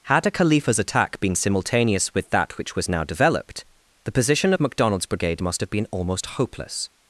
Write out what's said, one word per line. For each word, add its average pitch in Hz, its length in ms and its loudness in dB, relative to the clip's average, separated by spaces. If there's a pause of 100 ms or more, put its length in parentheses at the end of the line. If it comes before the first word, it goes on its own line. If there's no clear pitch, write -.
Had 156 200 2
a 208 60 4
Khalifa's 151 480 2
attack 107 400 -2
been 92 160 0
simultaneous 101 760 0
with - 180 -2
that 92 260 0
which - 180 -10
was 90 140 -2
now 85 140 0
developed, 90 640 0 (380)
the - 80 -6
position 143 420 2
of 185 100 2
MacDonald's 113 460 0
brigade 85 360 -2
must 87 220 -2
have 101 80 -4
been 104 200 -2
almost 92 360 -4
hopeless. - 640 -6 (200)